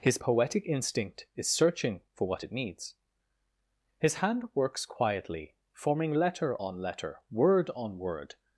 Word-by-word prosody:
His 130 -2 +5
poetic 125 - +2
instinct 125 - -2
is - - 0
searching 160 - +3
for - - -1
what - - -3
it - - -11
needs. - - -6 1.0
His 155 0 +3
hand 220 +8 +1
works 130 -1 +1
quietly, 85 -7 -3 0.2
forming 150 +1 0
letter 170 +1 +2
on 95 -2 -6
letter, 90 -1 -6
word 175 - +5
on 110 -6 -7
word. 90 -1 -6
130 Hz, 140 wpm, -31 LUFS, -, 1.0 s, His